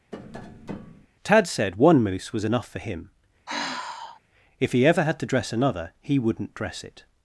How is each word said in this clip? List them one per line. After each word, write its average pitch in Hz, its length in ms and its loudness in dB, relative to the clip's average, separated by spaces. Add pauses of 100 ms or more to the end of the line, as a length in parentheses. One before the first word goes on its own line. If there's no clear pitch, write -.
(1200)
Tad 202 260 4
said 98 260 -2
one 143 260 8
moose 95 300 -2
was 107 140 -4
enough 113 240 0
for - 100 -12
him. 85 320 -10 (1500)
If 123 140 0
he 123 120 4
ever 165 180 4
had 151 160 -2
to 143 60 -6
dress 120 280 -2
another 110 480 -2
he 143 180 0
wouldn't 113 360 -2
dress - 280 -10
it. - 220 -20 (200)